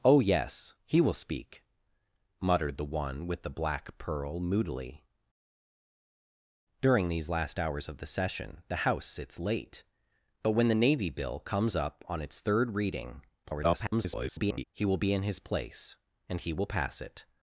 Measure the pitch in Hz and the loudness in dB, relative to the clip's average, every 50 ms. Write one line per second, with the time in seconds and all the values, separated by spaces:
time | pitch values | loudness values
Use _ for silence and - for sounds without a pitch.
0 | - 123 147 143 107 95 92 78 57 57 - - - - - _ _ - - 165 | 8 8 8 8 8 6 4 4 4 0 -2 -4 -4 -6 -10 _ _ 2 4 4
1 | 165 110 - - - - 78 64 53 _ - - _ _ _ _ _ _ _ _ | 4 4 2 0 -4 -6 -6 -6 -6 _ -20 -20 _ _ _ _ _ _ _ _
2 | _ _ _ _ _ _ _ _ 95 92 90 80 78 71 69 71 76 71 76 76 | _ _ _ _ _ _ _ _ 2 4 4 4 2 -2 -2 -4 -6 -4 -2 -2
3 | 73 69 67 69 85 87 87 - - 73 67 80 80 78 73 69 - - - _ | -2 -2 -4 -6 -4 -6 -6 -4 -6 -8 -4 -2 -2 -2 -2 -4 -6 -12 -16 _
4 | - - 80 73 71 71 78 87 87 87 95 107 107 82 67 65 65 62 67 - | -6 -4 -4 -4 -4 -4 -4 -4 -2 0 0 0 0 -2 -4 -6 -6 -8 -12 -16
5 | _ _ _ _ _ _ _ _ _ _ _ _ _ _ _ _ _ _ _ _ | _ _ _ _ _ _ _ _ _ _ _ _ _ _ _ _ _ _ _ _
6 | _ _ _ _ _ _ _ _ _ _ _ _ _ _ _ _ - 131 127 107 | _ _ _ _ _ _ _ _ _ _ _ _ _ _ _ _ 4 4 4 4
7 | 92 85 85 82 76 80 85 82 80 - - - 82 80 71 73 - - 73 - | 4 2 0 -2 -2 0 -2 -2 -2 -2 -2 -2 -2 -2 -2 -4 -4 -6 -8 -8
8 | - - - - 92 95 - - - 53 - - - _ 87 - - 135 107 78 | -8 -4 -2 -2 -2 -2 -2 -6 -8 -10 -12 -18 -8 _ -6 -2 0 0 0 0
9 | - - - - 71 - - - 85 101 117 90 57 _ - - - _ _ _ | -4 -6 -6 -6 -8 -10 -8 -6 -4 -2 -2 -4 -4 _ -16 -16 -16 _ _ _
10 | _ _ _ _ _ _ _ _ - 113 107 113 120 117 110 110 117 135 151 135 | _ _ _ _ _ _ _ _ 0 2 4 4 4 6 6 6 4 4 4 2
11 | 104 82 67 71 69 62 62 76 _ - - 98 110 117 - 82 71 73 _ _ | 0 -4 -2 -4 -4 -4 -4 -6 _ -2 0 0 2 2 2 0 0 -2 _ _
12 | - - 90 80 76 73 - - _ 107 104 113 123 120 101 104 104 98 80 67 | -8 -6 -6 -6 -4 -4 -6 -4 _ 2 2 2 2 0 0 -2 -2 -2 -2 -4
13 | 58 62 60 69 - _ _ _ _ - 78 73 76 82 85 - - 104 110 113 | -8 -8 -12 -14 -18 _ _ _ _ -8 -6 0 2 2 2 2 0 -2 -2 0
14 | 104 85 - - 64 67 - - - 101 - - 127 _ _ - 104 98 95 82 | 0 -2 -4 -4 -4 -4 -2 -2 -2 -2 -2 -4 -8 _ _ -2 0 0 2 2
15 | 101 98 101 98 95 104 95 - _ - 107 78 60 57 - - - - - _ | 2 2 2 2 0 -2 -4 -4 _ -2 -2 -2 -2 -4 -6 -4 -4 -4 -6 _
16 | _ _ _ _ _ - 92 87 - 87 78 82 101 - 104 92 69 65 - - | _ _ _ _ _ -6 -6 -4 -2 -4 -2 -2 -2 -2 0 -2 -2 -2 -4 -8
17 | - - _ - - _ _ _ | -10 -10 _ -20 -20 _ _ _